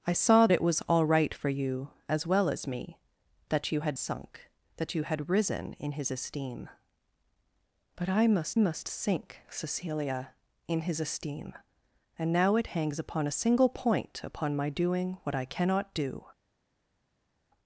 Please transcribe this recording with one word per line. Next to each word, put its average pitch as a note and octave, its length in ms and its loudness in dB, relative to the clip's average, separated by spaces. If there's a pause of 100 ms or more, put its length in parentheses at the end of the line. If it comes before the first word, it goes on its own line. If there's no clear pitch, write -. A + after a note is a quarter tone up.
I F3 60 2
saw A3+ 380 8
it F#3 100 6
was E3 220 2
all E3 220 4
right D#3+ 300 4
for - 140 -2
you C3+ 420 -2 (160)
as D3+ 180 -2
well F#3 240 2
as - 180 -4
me, B2+ 300 -8 (520)
that - 220 0
you D3+ 100 0
had D3 180 -2
sunk, - 520 -10 (260)
that - 180 -6
you D#3 100 -2
had D#3 260 -4
risen D#3 500 0
in D3 140 -4
his C#3+ 180 -6
esteem." B2+ 580 -8 (1300)
"But F3 120 -4
I G#3+ 200 4
must G3+ 320 2
must F#3+ 320 2
sink, - 600 -2
Cecilia, D3 840 -6 (340)
in D#3+ 140 0
his D#3+ 180 -2
esteem, - 540 -6 (640)
and E3 140 0
now F#3 240 4
it A3+ 120 0
hangs D#3 300 -2
upon D#3 300 -2
a D3 40 -2
single A#3+ 380 4
point - 540 -2
upon D3 320 -4
my C#3+ 140 -2
doing F3+ 540 -2
what C#3 120 -4
I C3 100 -2
cannot F#3+ 480 -2
do." - 320 -6 (1400)